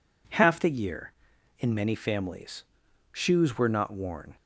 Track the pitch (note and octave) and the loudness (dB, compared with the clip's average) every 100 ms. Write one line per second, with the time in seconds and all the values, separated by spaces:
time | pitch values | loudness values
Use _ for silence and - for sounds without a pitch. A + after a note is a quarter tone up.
0 | _ _ _ - G#3+ D#3+ F3 C3 G2 D#2 | _ _ _ 4 4 6 0 0 -4 -6
1 | - _ _ _ _ _ B2 G#2+ G#2 G#2+ | -14 _ _ _ _ _ 0 0 0 -2
2 | - G#2 F#2 F2+ - - _ _ _ _ | -2 -2 -4 -8 -14 -16 _ _ _ _
3 | _ - - F3 D#3+ A2+ A#2+ A2 G2+ G2+ | _ -6 2 4 4 2 2 2 -2 -4
4 | F#2 D#2 - - | -6 -8 -12 -20